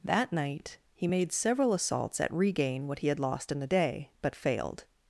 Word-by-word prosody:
That 240 +4 +2
night 150 0 -4 0.2
he 175 - -2
made 180 -1 +2
several 245 +1 +3
assaults 185 - 0
at - - 0
regain 150 -7 +1
what 140 0 -5
he 150 - -2
had 145 0 +2
lost 135 +2 -2
in 145 - -3
the 135 - -4
day, 165 -4 +1
but - - -1
failed. - - -2
160 Hz, 200 wpm, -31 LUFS, 140-185 Hz, 0.2 s, several